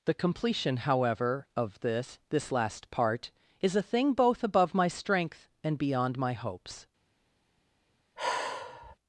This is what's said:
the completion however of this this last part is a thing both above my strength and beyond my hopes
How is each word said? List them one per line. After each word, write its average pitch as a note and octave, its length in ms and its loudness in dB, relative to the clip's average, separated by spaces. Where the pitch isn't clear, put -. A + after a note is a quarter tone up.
the D#3+ 100 2
completion F3+ 600 0
however B2 760 0
of A2+ 260 -4
this A#2 360 -2
this - 220 0
last A#2 380 -2
part A#2 400 0
is F#3+ 140 0
a G#3 60 4
thing B3+ 320 2
both A#3+ 300 4
above F#3 320 4
my F3+ 140 4
strength - 600 -2
and D3+ 160 -2
beyond C3 400 0
my B2+ 140 -2
hopes G2+ 540 -10